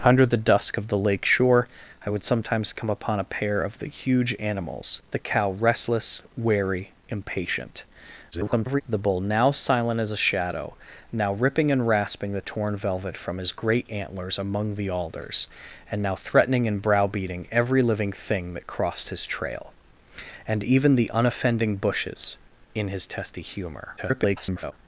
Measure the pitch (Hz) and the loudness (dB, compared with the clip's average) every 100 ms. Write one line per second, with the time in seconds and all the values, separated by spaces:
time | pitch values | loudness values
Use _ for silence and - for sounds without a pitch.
0 | 127 127 127 117 110 101 - - 104 104 | 6 6 6 4 4 4 4 -2 -2 0
1 | 104 101 - - 127 123 120 - - - | 2 0 2 2 6 4 2 -12 -20 -12
2 | - 104 - 117 - 113 107 - 110 104 | -6 -4 0 0 0 0 0 -2 -4 -4
3 | - 104 - - 104 104 92 - 101 - | -2 -2 -2 -4 0 0 -2 -6 -10 -6
4 | 131 127 123 117 107 101 82 - - - | 2 2 2 -2 -2 -2 -4 -4 -4 -4
5 | - - - 110 101 95 113 117 - 113 | -6 -8 0 0 0 2 2 2 0 0
6 | - - - - 117 104 95 92 98 _ | 0 -6 -8 -4 2 2 2 -2 -6 _
7 | - 104 - - 87 - 58 - - - | -8 -8 -6 -6 -4 -6 -6 -14 -18 -20
8 | - - - 85 104 117 113 139 - 107 | -20 -20 -12 -6 -2 0 0 -4 -2 -2
9 | 104 92 98 107 131 139 - 123 117 113 | 0 0 0 4 4 2 0 2 2 0
10 | 107 104 - 95 90 80 71 - - - | -2 0 0 0 -2 -4 -8 -12 -20 -20
11 | - 113 101 101 131 135 151 135 117 107 | -8 -2 0 2 2 2 2 2 4 2
12 | 101 - 101 101 - 113 104 101 101 92 | 2 -4 -4 -4 -6 -4 -2 -2 -2 -2
13 | 92 - - 92 90 - 110 120 - 104 | -6 -8 -8 -4 -6 -2 0 0 0 -8
14 | 85 95 92 98 98 101 107 104 98 90 | -8 -8 -6 -4 -2 -2 -2 -4 -4 -2
15 | 82 - 71 - - - - - - 107 | -4 -8 -6 -4 -6 -12 -20 -20 -6 -2
16 | 98 92 - 139 120 127 117 101 107 101 | -2 -4 4 4 6 2 2 0 4 4
17 | 101 104 92 90 82 117 120 131 120 107 | 4 0 -4 -6 -2 0 4 4 4 2
18 | 101 95 - 101 87 87 - - 87 - | 0 -4 -2 -2 -2 -8 -10 -4 -2 0
19 | - 90 - - 69 50 - - - - | -2 -2 -4 -4 -6 -8 -12 -20 -20 -20
20 | - - - - - 110 104 131 143 127 | -20 -18 -18 -14 -4 -2 4 4 6 4
21 | 117 110 120 - 123 117 110 101 104 - | 4 2 2 2 0 2 0 0 0 0
22 | - - - - - - - 113 101 95 | -4 0 0 -2 -16 -20 -10 -6 -4 -2
23 | - - 92 - - - 87 69 - - | -4 -4 -8 -8 -10 -8 -8 -10 -14 -10
24 | - 127 101 98 - 90 73 - | -4 0 2 0 -2 -4 -6 -12